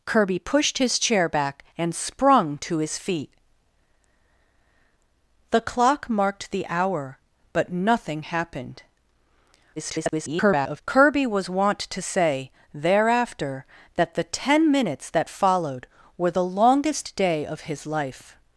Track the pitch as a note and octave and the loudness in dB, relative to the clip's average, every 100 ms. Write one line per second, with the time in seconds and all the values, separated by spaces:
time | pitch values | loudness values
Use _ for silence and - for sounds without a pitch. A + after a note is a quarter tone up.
0 | - A3+ G3 F3+ - C#4+ D4 - B3 - | 2 2 2 -2 0 0 0 0 -2 0
1 | - G#3+ E3 D3+ C#3 - _ - E3+ E3 | 0 2 2 0 -2 -6 _ -6 -4 -4
2 | - - C4+ C4 D#3+ D3 - E3 D#3 - | -10 0 4 6 4 -4 -4 -2 -2 -4
3 | - E3+ B2 _ _ _ _ _ _ _ | -4 -4 -6 _ _ _ _ _ _ _
4 | _ _ _ _ _ _ _ _ _ _ | _ _ _ _ _ _ _ _ _ _
5 | _ _ _ _ _ A3+ - - B3 C#4+ | _ _ _ _ _ 0 0 2 2 2
6 | - G#3 G3 G3 - G3 - F3 F#3+ E3+ | -2 0 0 -2 -8 -6 -4 -2 -2 -2
7 | C3+ - _ _ _ E3 - F3 G3 A#3 | -6 -14 _ _ _ -4 -2 -2 0 0
8 | - D3+ D3 E3+ E3+ D3 B2+ C3 _ _ | -2 -8 -4 -4 -4 -8 -12 -16 _ _
9 | _ _ _ _ _ _ _ - - - | _ _ _ _ _ _ _ -12 -8 -4
10 | D#3 D#3 - E3 G#3 D3 C3+ D3 - C4 | -4 -4 -4 0 2 2 -2 -6 -2 4
11 | C#4+ C#4+ C4 G3+ F3+ F#3 G3+ G3+ - - | 4 4 0 -2 -2 0 0 0 -6 -8
12 | - G3 E3 C3+ C3 _ _ D3+ D#3+ G3+ | -4 0 0 0 -8 _ _ -4 2 2
13 | A3 A#3+ A#3+ - D3 C3+ - - - - | 4 2 -2 -4 -6 -6 -12 -20 -10 -2
14 | E3 - E3+ - A#3+ D4+ D#4+ C#4 G#3+ C3 | 0 -2 -6 -6 2 4 4 4 0 -4
15 | - E3 - - F#3+ F#3 D#3 B2+ - _ | -2 -2 -2 0 2 2 -2 -8 -12 _
16 | - - F3 F3 F3+ F#3+ A#3 C#4 D4+ D4 | -20 -2 0 2 -2 4 4 6 2 -4
17 | - - F#3+ D#3 C#3 D3+ - C#3+ D3+ D#3 | -8 -2 0 0 -4 -8 -8 -8 -4 -4
18 | C#3 - - - _ | -4 -8 -20 -20 _